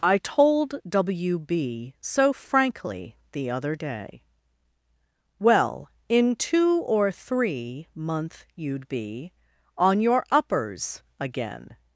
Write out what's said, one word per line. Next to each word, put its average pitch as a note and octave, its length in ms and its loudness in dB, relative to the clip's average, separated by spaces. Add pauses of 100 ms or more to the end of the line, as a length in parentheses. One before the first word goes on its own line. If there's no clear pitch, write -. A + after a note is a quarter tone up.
I F#3 140 4
told D4 680 2
W. F3+ 520 0
B. C3+ 600 -4
so C4+ 320 0
frankly B2 840 -2 (140)
the C3+ 180 -4
other C3 260 -4
day. B2 480 -10 (1160)
Well, F3 500 2 (200)
in A#3+ 260 4
two E4+ 460 2
or G#3 300 2
three D3+ 840 -4
month D#3+ 500 -6 (100)
you'd C#3 320 -6
be A#2 440 -8 (460)
on F#3+ 240 4
your A#3+ 300 2
uppers B2+ 720 -2 (160)
again! B2 560 -6 (200)